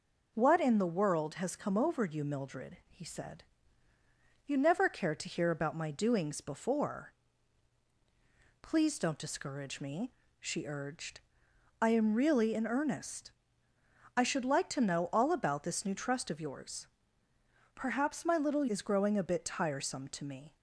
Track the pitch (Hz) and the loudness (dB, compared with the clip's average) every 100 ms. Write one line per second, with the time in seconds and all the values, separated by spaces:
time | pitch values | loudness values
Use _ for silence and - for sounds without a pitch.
0 | _ _ _ - 254 349 285 214 180 165 | _ _ _ 2 4 6 4 4 2 2
1 | 208 165 151 160 180 - 208 196 311 320 | 2 2 0 -4 -6 -4 -2 2 2 0
2 | 190 151 147 139 135 135 139 180 _ - | -2 -2 -4 -4 -6 -10 -14 -16 _ -18
3 | 160 - 147 156 - _ _ _ _ _ | -12 -10 -10 -14 -20 _ _ _ _ _
4 | _ _ _ _ - 277 302 359 381 - | _ _ _ _ -4 2 4 4 2 2
5 | 175 156 - - 170 165 160 156 156 143 | -2 -2 -6 0 0 2 -2 -2 -6 -2
6 | 220 226 151 147 - 139 - 294 170 131 | 2 2 0 -6 -10 -6 -2 0 0 -4
7 | - _ _ _ _ _ _ _ _ _ | -14 _ _ _ _ _ _ _ _ _
8 | _ _ _ _ _ _ - 320 311 - | _ _ _ _ _ _ 0 2 2 2
9 | 175 151 147 - 147 139 135 - 139 151 | -2 -2 -8 -8 -8 -8 -8 -8 -6 -6
10 | 254 _ _ _ - 165 151 147 139 160 | -6 _ _ _ -6 -6 -4 -6 -6 -10
11 | - - _ _ _ _ _ _ 226 226 | -14 -14 _ _ _ _ _ _ 4 6
12 | 220 214 294 269 220 220 226 240 302 170 | 4 4 4 4 4 0 0 0 0 -2
13 | - - - _ _ _ _ _ _ _ | -6 -14 -16 _ _ _ _ _ _ _
14 | - - 247 277 247 294 370 - 220 170 | -2 0 2 0 2 2 2 0 2 2
15 | 175 208 277 339 151 147 180 - 196 196 | 2 2 2 2 0 0 -2 -4 -4 -4
16 | - 254 - 156 151 131 - - - _ | -2 -2 -2 -6 -8 -10 -12 -14 -14 _
17 | _ _ _ _ _ _ _ - 262 233 | _ _ _ _ _ _ _ -6 -4 0
18 | 294 - 330 339 294 285 269 202 - 196 | 0 0 0 2 2 2 0 -2 0 2
19 | 202 208 175 170 - - 165 139 - 135 | 4 2 0 -2 -2 -2 -2 -2 -6 -8
20 | 135 - 143 135 156 _ | -10 -10 -10 -10 -16 _